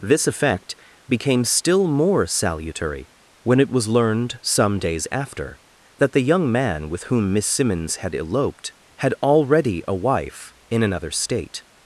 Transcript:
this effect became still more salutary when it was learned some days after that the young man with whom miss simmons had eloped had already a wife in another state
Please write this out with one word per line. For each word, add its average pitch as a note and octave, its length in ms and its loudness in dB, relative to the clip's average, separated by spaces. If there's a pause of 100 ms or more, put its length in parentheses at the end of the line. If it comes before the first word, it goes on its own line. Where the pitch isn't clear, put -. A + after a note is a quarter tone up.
this B2+ 240 2
effect B2 500 -2 (320)
became B2 360 2
still F3+ 420 2
more D#3 400 2
salutary D#2+ 840 -4 (320)
when B2 160 4
it C#3 100 4
was A#2+ 180 0
learned A#2 540 0
some G2+ 380 0
days E2 320 -4
after G2+ 480 -8 (400)
that C#3 140 2
the B2+ 140 2
young D#3+ 240 2
man F#2+ 380 -2
with E2+ 160 -6
whom G#2+ 260 2
miss G#2 140 0
simmons F2+ 520 -2
had F2+ 180 -6
eloped F2+ 580 -4 (240)
had C3+ 240 0
already C#3 640 2
a G2 80 -2
wife F#2 600 -4 (160)
in A#2 100 0
another F2 300 -2
state - 520 -6 (220)